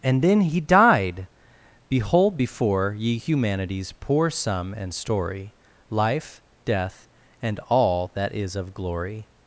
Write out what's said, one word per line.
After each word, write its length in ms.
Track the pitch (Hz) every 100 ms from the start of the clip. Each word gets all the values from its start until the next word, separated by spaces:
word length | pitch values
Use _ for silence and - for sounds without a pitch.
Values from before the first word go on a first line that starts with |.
And 180 | 131 131
then 200 | 165 214
he 180 | 175 165
died! 680 | 151 185 233 147 95 90 92 _ _ _ - _ _
Behold 500 | 131 104 170 202 170
before 580 | 120 - 113 95 98 104
ye 200 | 113 117
Humanity's 800 | - 147 110 98 92 95 95 -
poor 300 | - 143 165
sum 440 | - - 95 90
and 200 | 98 95
story; 600 | - - 104 87 98 98 _ _ _ _
Life, 520 | 107 110 143 - - _ _ -
Death, 440 | 101 92 - _ _ _ _
and 180 | 117 104 -
all 440 | 123 107 90 90
that 180 | 101 101
is 220 | 107 98
of 200 | 98 92
glory. 520 | 95 90 85 90 110 104 _